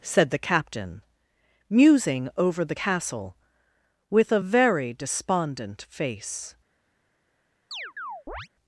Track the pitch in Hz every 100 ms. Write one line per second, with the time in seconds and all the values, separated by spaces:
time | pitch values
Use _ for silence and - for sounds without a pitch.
0 | - - 147 147 - 170 - 117 92 92
1 | _ _ _ _ _ _ _ 220 302 285
2 | 170 131 127 - 180 170 156 156 202 180
3 | - 117 95 _ _ _ _ _ _ _
4 | _ 214 220 214 185 233 254 170 123 120
5 | 139 - - 185 156 131 104 104 - -
6 | 147 101 - - - _ _ _ _ _
7 | _ _ _ _ _ _ _ 1047 1077 -
8 | 1077 807 - - - _